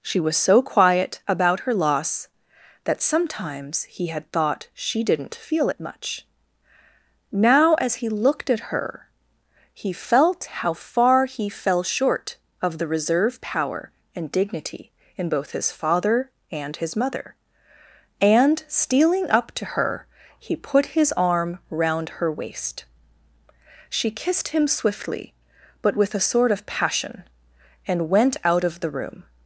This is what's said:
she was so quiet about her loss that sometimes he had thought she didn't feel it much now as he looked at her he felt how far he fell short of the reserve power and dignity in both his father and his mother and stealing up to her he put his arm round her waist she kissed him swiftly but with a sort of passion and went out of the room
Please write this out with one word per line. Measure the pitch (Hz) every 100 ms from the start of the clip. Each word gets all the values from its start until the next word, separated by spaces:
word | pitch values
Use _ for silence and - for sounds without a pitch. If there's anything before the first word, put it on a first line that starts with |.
she | - 185
was | 156 160
so | - 214
quiet | 262 - 180 180 185 - -
about | 180 175 185
her | -
loss | 220 156 143 160 - - _ _ _ - _
that | - -
sometimes | - 320 349 - 160 139 139 -
he | - - 170
had | 160 -
thought | 170 156 - -
she | - - 220
didn't | 214 151 139
feel | - - 320 226
it | -
much | 160 - - - _ _ _ _ _ _ _ _ _ _ _
now | 196 226 277 320
as | 320 247 -
he | 226
looked | 208 240 294 -
at | 220 -
her | 151 - - _ _ _ _ _ _ _
he | - 196
felt | 175 - 247 330 349
how | - - 175
far | 165 - - 240 262
he | 262 - 202
fell | - 196 180
short | 180 - 262 175 - - _ _
of | 180 160
the | 160
reserve | 160 156 170 214 254
power | - 170 143 87 - _ _
and | - 160
dignity | 185 202 165 - - - _ _ -
in | 175
both | 147 147
his | 147 -
father | - 156 175 202 233 262 _ _
and | 151 143 151
his | 160
mother | 214 262 262 - _ _ _ _ - - - _ _
and | 202 220 277 311 -
stealing | - - 254 320 381 381
up | 226 -
to | -
her | - - 127 - - _ - _
he | -
put | - - 277 277 320
his | 294
arm | - 180 175 170 175 _
round | 160 165 160 160
her | - 165
waist | 156 117 - - - - _ _ _ _ _ _ _ _ - -
she | - 220
kissed | 220 - 349 -
him | 311 302
swiftly | - 208 - - - - _ _ _ - _
but | 208
with | 220 202
a | 202
sort | - 240 247
of | 202
passion | - - 160 - - - - _ _ _ - _ -
and | 175 160
went | 190 262 254
out | 175 175
of | 175 170
the | 160
room | 143 95 - - _